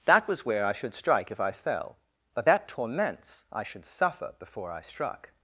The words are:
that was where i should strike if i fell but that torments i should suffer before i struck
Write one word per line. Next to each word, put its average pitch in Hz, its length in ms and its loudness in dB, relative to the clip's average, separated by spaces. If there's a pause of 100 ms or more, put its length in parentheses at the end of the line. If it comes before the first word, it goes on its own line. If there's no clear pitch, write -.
that 208 220 8
was 196 180 -4
where 107 200 2
i 101 80 2
should 117 200 -6
strike 110 380 2
if 104 80 -8
i 98 120 0
fell - 460 -6 (360)
but - 140 0
that 180 220 4
torments 127 840 -6
i 107 120 -6
should - 220 -12
suffer - 540 -2
before 90 320 -10
i 82 100 -8
struck - 500 -10 (120)